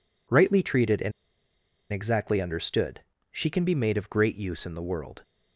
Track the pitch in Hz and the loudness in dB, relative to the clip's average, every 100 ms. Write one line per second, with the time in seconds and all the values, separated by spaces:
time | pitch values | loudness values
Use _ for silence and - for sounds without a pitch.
0 | _ _ _ 131 190 196 - 131 110 107 | _ _ _ 4 6 4 2 0 2 0
1 | 107 - _ _ _ _ _ _ _ 101 | -2 -8 _ _ _ _ _ _ _ -6
2 | 104 110 - 104 87 82 - 117 78 - | -2 -2 0 -2 0 -4 -2 -2 -2 -6
3 | _ _ _ - 156 185 175 156 110 104 | _ _ _ -6 -2 0 0 2 0 0
4 | - 107 110 101 95 82 92 82 87 87 | 0 2 2 0 -6 -6 -8 -8 -6 -6
5 | 67 - _ _ _ | -6 -16 _ _ _